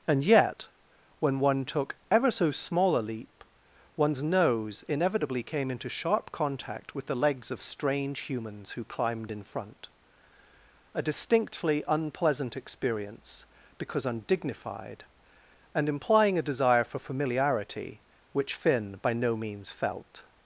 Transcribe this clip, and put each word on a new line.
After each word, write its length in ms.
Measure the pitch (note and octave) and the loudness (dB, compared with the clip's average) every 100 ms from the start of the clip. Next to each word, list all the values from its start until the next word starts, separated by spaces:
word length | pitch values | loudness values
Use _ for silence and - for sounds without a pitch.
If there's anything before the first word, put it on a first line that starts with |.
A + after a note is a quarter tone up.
| - | 2
And 180 | C#3 | 2
yet, 420 | D3+ A3 A2+ - - _ _ _ _ _ | 8 6 6 -2 -16 _ _ _ _ _
when 200 | D3 C3+ | 0 4
one 260 | C#3 C3+ | 2 2
took 300 | C3+ D#3 C#3 - _ | 0 -2 -2 -8 _
ever 220 | A3+ B3+ | 4 4
so 200 | - E3 | 2 0
small 460 | C3+ - E3+ F#3+ C3+ | 0 -2 2 2 2
a 80 | |
leap, 380 | A2 A2 C3 _ - _ _ _ - | 0 -6 -10 _ -20 _ _ _ -16
one's 280 | - D3+ C3 | 0 0 2
nose 600 | D3+ F#3 D#3+ A#2 G#2+ G2+ - | 0 4 4 2 -2 -8 -4
inevitably 560 | D3 F3+ G3+ C#3+ B2+ | 0 0 0 -2 -4
came 280 | - D3+ C3 | -4 -4 -4
into 180 | B2 B2+ | -4 -6
sharp 420 | - D#3+ G#3 - | -6 0 -2 -2
contact 640 | - D3 C3+ - G#2 - | -4 -4 -2 -8 -10 -8
with 120 | C#3 - | -10 -4
the 100 | B2+ | 0
legs 340 | D3 C3+ - | 0 0 -6
of 100 | A#2+ | -6
strange 600 | - - C#3+ C#3+ C#3 C#3+ | -6 -2 -2 0 -2 -6
humans 520 | - B2 A2 G#2 G2+ | -4 -6 -6 -10 -10
who 120 | - | -10
climbed 480 | A2+ - A#2 A2+ A2 | -8 -2 -2 -2 -6
in 100 | G#2 | -8
front; 480 | G2+ C3 G2+ - - _ _ _ _ _ _ - - _ _ | -8 -8 -10 -16 -20 _ _ _ _ _ _ -20 -20 _ _
a 80 | D3+ | -4
distinctly 840 | C#3 - - A3+ G#3+ - E3 D3+ - | -2 -2 2 2 2 -2 0 0 0
unpleasant 680 | D#3 D#3 - E3 C3 B2+ | 0 -2 0 0 2 -4
experience, 920 | - - - B2+ A2 G2+ A2 - - - - - _ | -6 -10 -4 -2 -2 -6 -12 -12 -12 -12 -20 -20 _
because 260 | C#3 D3 | -4 -2
undignified, 1000 | B2+ A#2 G#2+ F#3 D3 A2 A2+ G#2 G#2+ G#2+ - _ _ - - _ _ | -2 -4 0 0 0 -6 -8 -10 -12 -16 -18 _ _ -20 -20 _ _
and 160 | D#3+ D3 | -2 0
implying 480 | D3 - G#3+ G#3 F3+ | -2 4 6 6 2
a 80 | |
desire 400 | C#3+ B2+ B2+ A#2+ | 0 2 6 6
for 140 | A#2 C3+ | 4 -6
familiarity 1040 | - C3 C#3 B2 C#3+ A#2+ G2+ G#2+ G2 A2+ _ _ _ | -6 -2 0 2 2 0 -2 -8 -8 -12 _ _ _
which 200 | C#3 C#3 | -2 -2
Finn 460 | - E3+ B2+ G2+ G2 | 0 2 2 0 -2
by 140 | B2 | 0
no 200 | A#2 A#2+ | 2 0
means 360 | A2+ A2 G#2 G2 | 0 -4 -6 -10
felt. 540 | - G#2+ - - - - _ | -4 -4 -4 -12 -20 -20 _